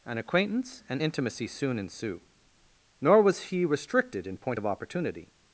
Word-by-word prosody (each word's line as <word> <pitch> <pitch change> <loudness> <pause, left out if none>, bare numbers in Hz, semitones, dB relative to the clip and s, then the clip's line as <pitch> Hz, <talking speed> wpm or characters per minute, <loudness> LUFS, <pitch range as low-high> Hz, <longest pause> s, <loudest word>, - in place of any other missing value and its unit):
An 120 -2 -6
acquaintance 215 - 0
and 130 +4 -2
intimacy 130 - -2
soon 130 +1 -3
ensue, 95 -4 -7 0.8
nor 195 +10 +9
was 195 -3 +3
he 180 -2 0
restricted 240 - 0
in 95 -1 -8
point 125 -4 -4
of 110 - -4
opportunity. 100 -2 -4
145 Hz, 150 wpm, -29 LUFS, -, 0.8 s, nor